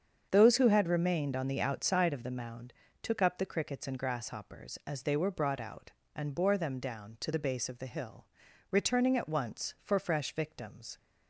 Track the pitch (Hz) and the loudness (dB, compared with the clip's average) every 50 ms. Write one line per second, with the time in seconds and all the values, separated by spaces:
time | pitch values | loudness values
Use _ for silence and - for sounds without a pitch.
0 | _ _ _ _ _ _ - 202 214 240 226 - 262 226 202 214 190 170 175 170 | _ _ _ _ _ _ 8 10 10 10 8 8 6 6 6 4 4 2 2 2
1 | 170 180 180 160 147 143 131 131 131 135 135 117 98 135 135 - - - 190 180 | 2 2 0 0 0 -2 -2 -2 -2 -2 -2 0 0 -2 -2 -2 -2 0 2 2
2 | 180 170 147 123 117 127 127 127 120 117 117 117 120 127 - _ _ _ _ _ | 2 2 0 -2 -4 -6 -6 -4 -6 -8 -10 -12 -14 -16 -16 _ _ _ _ _
3 | - - 226 - 190 180 - - 190 - - 165 147 - 143 - - 143 131 127 | -4 -4 0 2 2 2 2 0 -6 -2 -2 -4 -4 -4 -6 -8 -6 -8 -6 -4
4 | - 131 123 117 110 - - 107 104 _ - 107 - - - - _ - 147 127 | -4 -4 -4 -4 -6 -8 -8 -10 -10 _ -16 -16 -14 -14 -14 -12 _ -8 -8 -4
5 | - 147 143 147 175 202 180 - 151 139 139 127 113 104 - - - - _ _ | -2 0 0 0 0 -2 0 0 0 0 0 -4 -6 -10 -10 -14 -16 -20 _ _
6 | _ _ _ - 147 147 135 165 180 196 202 190 175 143 131 127 127 131 117 107 | _ _ _ -6 -6 -4 -2 0 2 2 2 2 0 -4 -4 -4 -6 -6 -8 -8
7 | 104 104 113 - - - 151 160 143 139 131 123 - - 123 - 131 120 113 156 | -12 -16 -10 -8 -4 -2 -2 -2 0 -2 -2 -2 -4 -8 -8 -8 -10 -8 -6 -6
8 | 127 113 - 107 - _ _ _ - - - _ _ _ - 202 202 - 247 247 | -6 -6 -10 -18 -20 _ _ _ -20 -20 -20 _ _ _ 0 2 2 4 2 4
9 | 247 254 262 240 - - 156 147 123 113 - - - - - _ _ - 202 190 | 4 4 2 0 0 0 0 0 0 -2 -6 -8 -10 -10 -10 _ _ 0 0 0
10 | - - 165 151 135 - - - 156 - _ - 117 104 104 104 113 - - _ | 2 0 0 0 0 -2 -4 -4 -4 -4 _ -12 -12 -12 -12 -16 -16 -16 -16 _
11 | _ _ _ _ _ | _ _ _ _ _